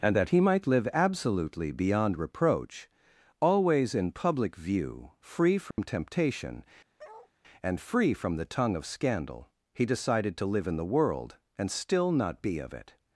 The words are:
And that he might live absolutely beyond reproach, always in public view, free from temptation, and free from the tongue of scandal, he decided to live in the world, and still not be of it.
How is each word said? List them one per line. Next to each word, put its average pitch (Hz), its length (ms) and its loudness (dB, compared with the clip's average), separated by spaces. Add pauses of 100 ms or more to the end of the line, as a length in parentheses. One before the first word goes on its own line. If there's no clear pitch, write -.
And 104 160 4
that 95 140 4
he 175 100 6
might 190 260 4
live 127 280 2
absolutely 98 760 0
beyond 98 440 2
reproach, 80 720 -2 (540)
always 165 520 4
in 92 180 0
public 131 440 -2
view, 73 640 -4
free 180 380 2
from - 260 -6
temptation, 80 800 -4 (1000)
and 92 160 -2
free 214 340 2
from 87 220 -2
the 80 100 -4
tongue 117 300 -2
of 76 100 -6
scandal, 73 640 -4 (240)
he 123 120 0
decided 110 500 -2
to 101 100 -4
live 98 220 0
in 82 80 -2
the 85 160 -4
world, 92 460 -2 (200)
and 101 140 -2
still 180 400 0
not 107 300 0
be 87 180 -2
of 65 140 -10
it. 55 200 -16 (220)